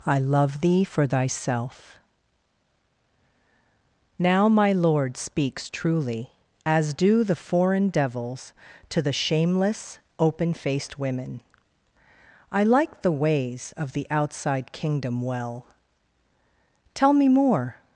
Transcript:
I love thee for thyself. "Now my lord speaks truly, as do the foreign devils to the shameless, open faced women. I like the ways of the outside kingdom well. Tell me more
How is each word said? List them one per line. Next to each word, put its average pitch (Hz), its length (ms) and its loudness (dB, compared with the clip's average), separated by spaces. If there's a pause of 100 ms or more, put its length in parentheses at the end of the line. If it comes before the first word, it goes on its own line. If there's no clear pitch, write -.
I 143 120 0
love 143 440 0
thee 175 220 4
for 151 220 0
thyself. 127 960 -4 (2250)
"Now 185 320 2
my 208 240 4
lord 151 420 2
speaks - 540 -4
truly, 131 600 -2 (340)
as 156 300 0
do 214 280 4
the 196 120 0
foreign 190 540 0
devils 127 640 -4 (380)
to 160 140 -2
the 139 100 -2
shameless, 185 840 -2 (180)
open 160 380 0
faced 139 420 -6
women. 131 440 -6 (1080)
I 202 120 0
like 262 400 2
the 185 80 2
ways 139 680 -2
of 143 160 -6
the 143 160 -4
outside 147 640 -4
kingdom 131 500 -4
well. 123 460 -8 (1300)
Tell 277 180 4
me 285 160 4
more 240 460 2 (200)